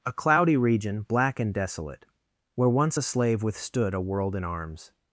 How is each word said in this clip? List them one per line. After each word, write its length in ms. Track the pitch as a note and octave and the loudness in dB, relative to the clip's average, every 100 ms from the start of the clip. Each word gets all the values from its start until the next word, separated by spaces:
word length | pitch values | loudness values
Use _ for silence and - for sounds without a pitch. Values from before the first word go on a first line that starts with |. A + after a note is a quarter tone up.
A 80 | B2+ | -8
cloudy 460 | - D#3+ D#3 F3 C#3+ | -2 2 4 6 4
region, 460 | A#2+ A2 G#2 G#2 | 4 2 0 -6
black 360 | G#2 A#2 C3+ - | -2 0 0 0
and 140 | G#2+ | -2
desolate, 540 | G2+ F#2+ - D2+ C2+ _ _ _ _ _ | -2 -4 -6 -10 -12 _ _ _ _ _
Where 120 | - B2 | 0 2
once 300 | B2 D#3 | 4 2
a 80 | D3+ | -2
slave 400 | C3 B2+ A#2+ A2+ | -2 0 0 2
withstood 500 | A2 - - B2+ G#2 | -2 -4 -6 -2 0
a 60 | F#2+ | -2
world 340 | F#2 G2 G2 | -2 -2 -2
in 120 | F#2+ | -2
arms. 480 | F2 E2+ D#2+ D#2 - _ _ | -4 -4 -8 -12 -18 _ _